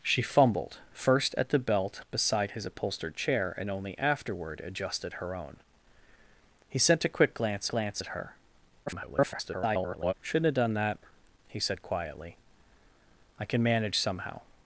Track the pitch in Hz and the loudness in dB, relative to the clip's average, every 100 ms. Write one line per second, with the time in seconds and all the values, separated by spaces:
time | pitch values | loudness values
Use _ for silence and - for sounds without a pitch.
0 | - - - - 131 92 62 - - - | 0 0 4 6 6 4 -4 -12 -18 -2
1 | - 131 - - 131 143 123 101 95 - | 4 4 4 -2 2 2 2 2 0 -6
2 | - 110 - 107 101 113 92 - 101 - | -6 -2 0 2 0 -4 -10 -4 -4 -2
3 | 80 - - 127 92 - 101 98 98 - | -6 -4 0 0 0 -2 -4 -4 -6 -2
4 | 139 147 - 90 80 78 - 95 95 - | 0 0 -2 -6 -6 -8 -8 -6 -6 -4
5 | 90 - 90 92 71 - _ _ _ - | -6 -6 -6 -6 -8 -14 _ _ _ -20
6 | - - - - _ _ _ 131 - 170 | -20 -20 -20 -20 _ _ _ 0 4 4
7 | - - 151 - 113 101 - 117 104 - | 2 4 2 4 -2 -2 -2 -2 -2 -4
8 | - - - - - - _ - - - | -8 -8 -10 -16 -20 -20 _ -12 -10 -8
9 | - - - - - 92 101 98 90 92 | -4 0 0 -2 -8 -2 0 0 -2 -2
10 | 90 - - 160 160 131 117 107 107 - | -2 -2 -2 2 2 4 2 2 0 -2
11 | - - - _ - 107 - 98 - 92 | -12 -20 -20 _ -12 -4 -2 -4 -4 -4
12 | 80 69 82 - - - - - - _ | -4 -8 -14 -16 -20 -20 -20 -20 -20 _
13 | _ - - - 104 123 117 113 107 - | _ -20 -20 -10 0 2 4 4 2 0
14 | - 92 - 82 - - | -2 -2 -8 -10 -18 -20